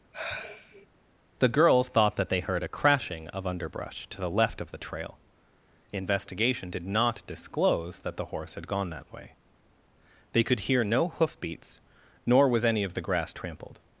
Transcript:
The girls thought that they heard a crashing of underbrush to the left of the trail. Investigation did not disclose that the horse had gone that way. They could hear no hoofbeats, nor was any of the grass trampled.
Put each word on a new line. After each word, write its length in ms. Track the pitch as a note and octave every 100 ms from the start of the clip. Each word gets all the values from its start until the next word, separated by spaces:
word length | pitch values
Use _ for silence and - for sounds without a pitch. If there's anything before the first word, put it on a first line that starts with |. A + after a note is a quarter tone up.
| _ - - - - - - - - _ _ _ _ _
The 100 | B2+
girls 400 | C3+ E3 B2+ B2
thought 260 | A#2+ G#2+
that 160 | - F#2+
they 120 | F#2
heard 200 | - F2+
a 60 | E2+
crashing 600 | - C#3+ C#3+ - D#2+ D#2+
of 180 | F#2+ F#2
underbrush 600 | F2+ E2 - - - -
to 120 | -
the 80 | F2+
left 320 | F#2+ G#2+ -
of 80 | E2+
the 80 | -
trail. 400 | - D#2+ E2 - _ _ _ _ _ _ _
Investigation 800 | G2 F#2+ G2 - F#2 A#2 B2+ F2+
did 180 | F2+
not 400 | F2 G#2 A#2+ -
disclose 760 | - D#2+ - - F#3 F#2+ E2+ -
that 180 | F2+ E2
the 80 |
horse 300 | F2 E2 D#2+
had 120 | - D#2+
gone 220 | G2 F#2
that 220 | D#2 -
way. 220 | - - _ _ _ _ _ _ _ _ _ _
They 100 | A#2
could 180 | - C3
hear 220 | - B2+
no 240 | G#2 A#2+ E3
hoofbeats, 720 | - D#3+ - E2 - - - _ _ _ _
nor 240 | - B2+ C#3
was 160 | A#2
any 180 | A#2 A2
of 120 | G2
the 60 | E2+
grass 320 | E2 F2+ D#2+
trampled. 480 | - F2 D#2+ - - _ _